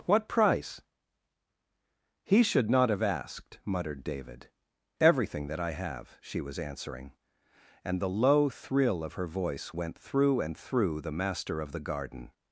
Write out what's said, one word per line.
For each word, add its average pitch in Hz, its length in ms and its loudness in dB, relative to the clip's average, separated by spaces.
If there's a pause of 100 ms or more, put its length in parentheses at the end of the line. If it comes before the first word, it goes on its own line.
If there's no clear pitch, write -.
"What 214 220 2
price?" 165 540 2 (1400)
"He 220 200 6
should 117 260 2
not 127 200 4
have 101 140 0
asked," 85 640 -4
muttered 78 380 -2
David. 62 460 -8 (500)
"Everything 117 480 4
that 76 120 -4
I 85 120 -4
have," 76 480 -8
she - 200 -6
was 71 180 -6
answering, 69 540 -8 (720)
and 92 160 -2
the 95 100 0
low 135 400 4
thrill 120 540 0
of 76 100 -8
her 90 120 -2
voice 80 480 -4
went 85 260 -6
through 139 420 2
and 82 160 -2
through 90 440 0
the 76 120 -4
master 87 480 -4
of 76 120 -6
the 80 80 -6
Garden. 69 520 -6 (200)